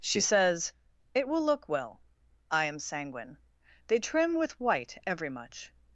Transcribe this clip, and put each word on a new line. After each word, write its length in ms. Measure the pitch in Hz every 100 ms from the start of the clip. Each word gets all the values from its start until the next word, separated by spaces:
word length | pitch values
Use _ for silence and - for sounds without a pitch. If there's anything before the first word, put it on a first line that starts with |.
She 160 | - 208
says 540 | - 208 185 170 - _ _ _ _
it 140 | 254 269
will 160 | 320
look 260 | 302 294 -
well. 320 | 143 120 - - _ _ _ _
I 160 | 156
am 140 | 156 151
sanguine. 580 | - 151 143 127 127 123 _ _ _ -
They 140 | - 226
trim 340 | - 311 330
with 260 | 330 311 -
white 380 | 247 160 120 -
every 240 | - 170 151
much. 420 | 127 120 - - _ _